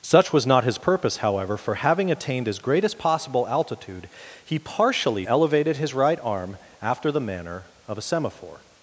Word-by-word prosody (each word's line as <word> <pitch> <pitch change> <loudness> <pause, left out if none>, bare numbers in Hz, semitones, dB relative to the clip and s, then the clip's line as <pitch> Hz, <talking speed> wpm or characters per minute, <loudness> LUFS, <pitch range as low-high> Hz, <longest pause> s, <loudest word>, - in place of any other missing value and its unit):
Such 185 +2 +5
was 140 -5 +4
not 130 -2 +6
his 125 -5 0
purpose, 180 0 +1
however, 105 -1 -1
for, - - -4
having 180 +3 +2
attained 130 -6 -2
his 100 -2 -3
greatest 190 - +1
possible 160 -7 0
altitude, 95 - -4 0.4
he 155 - -3
partially 155 - 0
elevated 155 +4 +3
his 150 -2 -3
right 140 +5 +2
arm 95 -1 -5 0.2
after 125 +7 -1
the 150 0 -1
manner 90 -4 -9 0.2
of - - -8
a - - -8
semaphore. - - -5
135 Hz, 170 wpm, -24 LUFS, 105-160 Hz, 0.4 s, not